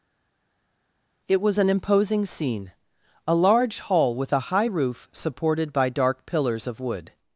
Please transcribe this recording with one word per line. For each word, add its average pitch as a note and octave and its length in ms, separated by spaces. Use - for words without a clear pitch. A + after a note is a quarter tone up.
It F#3+ 100
was G3 180
an F#3+ 120
imposing G3+ 560
scene. A2+ 480
A D#3+ 80
large G#3 460
hall D3 340
with C3 200
a C3+ 180
high G3+ 140
roof D#3+ 480
supported D#3 600
by C3 180
dark C3 360
pillars B2+ 400
of A#2 140
wood. G#2+ 320